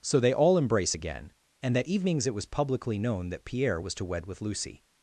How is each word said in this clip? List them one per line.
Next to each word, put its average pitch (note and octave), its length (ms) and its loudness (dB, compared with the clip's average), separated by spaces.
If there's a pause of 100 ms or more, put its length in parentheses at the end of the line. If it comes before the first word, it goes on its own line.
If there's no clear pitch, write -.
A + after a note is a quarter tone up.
So - 180 2
they B2 140 4
all F3 240 6
embrace A2 380 2
again; D2+ 400 -8 (280)
and B2+ 140 0
that B2+ 140 0
evenings F3 400 0
it A#2+ 80 -2
was G2+ 120 -4
publicly B2+ 520 -2
known G2 320 -2
that - 140 -8
Pierre B2 360 0
was F#2 180 -6
to G2+ 80 -6
wed E2+ 220 -4
with F#2+ 160 -10
Lucy. - 420 -6 (200)